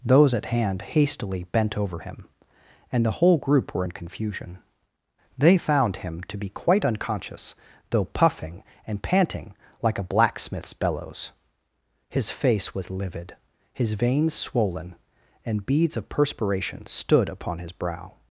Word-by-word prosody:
Those 135 +2 +7
at 110 - -1
hand 105 -6 -1
hastily 100 - +1
bent 110 -2 +1
over 95 -5 -3
him, - - -13 0.6
and 120 -2 +2
the 115 - -1
whole 175 -1 +7
group 140 -1 +1
were 90 - -1
in 90 - -4
confusion. 90 +1 -8 0.8
They 170 +8 +7
found 135 - +1
him 85 -1 -8
to 105 -2 -7
be 100 -1 -5
quite 180 - +2
unconscious, 110 -4 -2 0.3
though - - +2
puffing 85 +6 0 0.2
and 105 -2 -5
panting 180 - 0 0.3
like 115 -1 +1
a 100 - -3
blacksmith's 90 - +1
bellows. - - -3 0.8
His - - +1
face 110 -6 +2
was 95 -1 -4
livid, 95 -2 -7 0.4
his 115 -4 0
veins 135 +9 +2
swollen, 90 -6 +1 0.5
and 105 -3 -3
beads 155 +3 +2
of - - -5
perspiration 105 -10 -1
stood - - +2
upon 85 - -7
his 85 0 -10
brow. 85 -2 -7
110 Hz, 145 wpm, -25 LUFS, 95-135 Hz, 0.8 s, Those